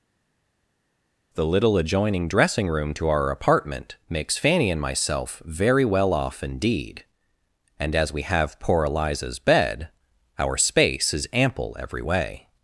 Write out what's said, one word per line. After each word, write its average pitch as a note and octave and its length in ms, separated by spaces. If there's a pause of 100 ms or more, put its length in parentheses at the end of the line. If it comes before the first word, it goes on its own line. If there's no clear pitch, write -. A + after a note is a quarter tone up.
(1300)
The D#2+ 120
little G2+ 320
adjoining F2+ 500
dressing G#2+ 400
room D2+ 240
to D#2+ 160
our C#2+ 220
apartment D2 680 (100)
makes D#2 300
Fanny C#3+ 340
and D#2+ 80
myself C2+ 680
very A2+ 380
well F#2+ 280
off C2+ 300
indeed, C#2+ 600 (760)
and D2+ 160
as D#2 180
we D2 80
have D#2 400
poor E2 240
Eliza's D2 540
bed E2 500 (500)
our C2+ 200
space E2 560
is C#2+ 180
ample A#2 460
every B1 240
way. C2 500 (140)